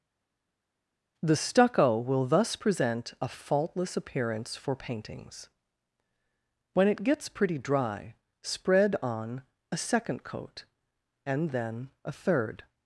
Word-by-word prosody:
The 160 -2 +4
stucco 245 - +5
will 130 +2 0
thus 160 - +3
present 120 - -1
a 130 - -2
faultless 170 +8 -2
appearance 120 - -4
for 135 -2 -4
paintings. 115 -4 -11 1.3
When 190 +2 +6
it 205 -1 0
gets 300 +4 +1
pretty 185 -7 0
dry, 115 -4 -2 0.3
spread 195 +2 +3
on 120 +1 -5 0.3
a - - -3
second - - -1
coat - - -11 0.6
and 145 +5 -1
then 120 0 -5
a - - -7
third. - - -1
135 Hz, 110 wpm, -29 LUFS, 120-185 Hz, 1.3 s, When